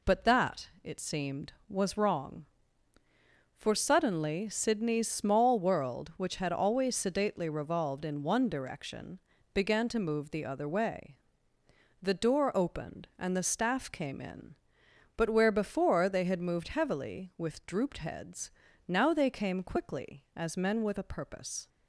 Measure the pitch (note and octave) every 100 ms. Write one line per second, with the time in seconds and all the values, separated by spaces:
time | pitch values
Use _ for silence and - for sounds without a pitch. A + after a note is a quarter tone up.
0 | - F3+ - B3 D3 - - - D#3+ -
1 | - D#3 C#3 C3+ - - _ F#3+ G3 -
2 | G#3 D#3 C3+ - D3 _ _ _ _ _
3 | _ _ _ _ _ _ A3 G#3+ - D4+
4 | D4 E3 D3+ D#3+ G#3+ - - G#3+ A#3 A3+
5 | A3 - G#3 G#3+ A#3+ A#3+ F3+ F3+ C3 B2
6 | D3+ - F#3 - F3+ E3+ G3 B3 B3+ A3+
7 | G3 F#3 G3+ - E3 D3+ D3 E3+ D3+ C#3
8 | D#3 D3 D3 A3+ B3 D3 C3 - - -
9 | - F#3 _ _ _ G3 G3 G#3+ A#3 A#3
10 | E3+ D3+ D3 D#3 B2+ C3+ D3 F#3+ A3 -
11 | - C#3 _ _ _ _ _ _ _ _
12 | F#3 F#3 A3+ C#4 C#4 - F3+ - - -
13 | - - F3+ F#3 F3+ - A3+ C4 - -
14 | D3 C3 - - - - _ _ _ _
15 | _ - A3+ A3 A3 G#3 F#3+ - F4 F#3
16 | F#3+ F#3+ F3+ F#3 F3 E3+ - D4+ D#4 D3+
17 | A#2 F#2 F#3 - E3 - - G#3 C#4+ -
18 | D#3+ - F3 F3+ - _ _ _ - F3+
19 | C#4 D#4 C4+ - G3+ F#3 F#3 F4 - C#3
20 | - C#3 _ - E3 F#3 F#3 A3+ G#3+ G3
21 | - - - - - - - _